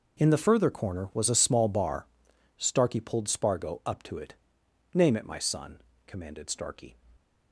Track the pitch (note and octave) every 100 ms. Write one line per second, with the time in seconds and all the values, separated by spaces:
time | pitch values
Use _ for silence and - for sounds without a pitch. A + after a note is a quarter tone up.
0 | _ _ D#3 D3+ - A3+ E3 - G#2+ F2+
1 | F#2+ A2 A2 A#2 - A#2+ A2 G2+ F2 C#2
2 | - _ _ _ _ _ - - B2 A2+
3 | - A#2 G#2 - A2 F2+ D#2+ - - G#2+
4 | - D#2+ D2+ - _ _ _ _ _ F3+
5 | E3+ A2 - D#2 - D2 C#2+ - _ _
6 | - G2 D#2+ D2+ D2 - D2+ - - _
7 | _ _ _ _ _